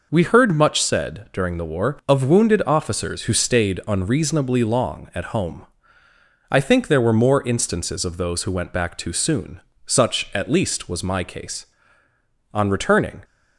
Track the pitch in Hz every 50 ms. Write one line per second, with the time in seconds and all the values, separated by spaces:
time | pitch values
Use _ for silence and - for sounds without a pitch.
0 | _ _ 143 170 170 - - 233 262 220 165 147 151 143 - - - - - 92
1 | 71 60 - 98 107 - - 101 92 90 87 85 85 80 78 85 101 131 151 -
2 | _ - 143 135 131 123 170 202 233 220 214 202 - - 151 156 - - 107 -
3 | - - 90 - - - 107 - - - 127 120 107 98 92 85 - - 104 95
4 | 92 92 123 151 160 143 160 156 135 127 127 123 117 107 113 127 117 82 76 -
5 | - - - 95 - - - 113 92 82 73 98 - _ _ _ _ _ _ _
6 | _ _ _ _ _ _ _ _ _ _ - 135 135 - 247 262 240 - 156 135
7 | 117 117 110 110 117 131 139 135 - 120 120 117 - - 87 85 82 - 85 82
8 | - 90 85 87 90 87 87 85 - 101 92 90 87 - - 90 87 85 - -
9 | - 85 87 - - - 160 110 80 - 76 - _ _ _ _ - - - -
10 | 120 110 - - - - - 101 90 92 135 190 151 - - - - - 90 82
11 | - 92 95 92 90 - - - - - - - - _ _ _ _ _ _ _
12 | _ _ _ _ _ _ _ _ _ _ - 107 104 98 98 95 - - 202 214
13 | 117 - - 85 - _ _ _ _ _ _